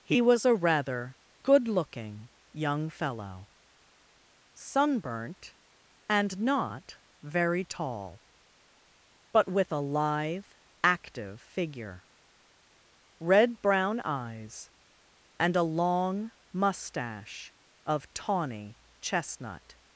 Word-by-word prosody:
He 250 - +3
was 240 -1 +6
a 245 -2 +7
rather 140 - 0 0.3
good 275 -2 +6
looking 120 - -4 0.2
young 155 0 -2
fellow, 105 - -7 1.0
sunburnt 190 - -2 0.5
and 205 -2 +2
not 265 +5 -1 0.2
very 175 +4 +1
tall, 110 - -8 1.1
but 220 -2 +6
with 190 -1 +1
a 150 - -1
lithe 150 +5 -1 0.4
active 145 - +1
figure, 120 - -7 1.1
red 210 +7 +5
brown 200 +3 +3
eyes 115 -7 -7 0.7
and 175 +2 +3
a 175 - +5
long 180 +6 0 0.2
mustache 120 - -3 0.3
of 150 -2 -3
tawny 125 - -4 0.2
chestnut. - - -5
165 Hz, 85 wpm, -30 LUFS, 125-195 Hz, 1.1 s, a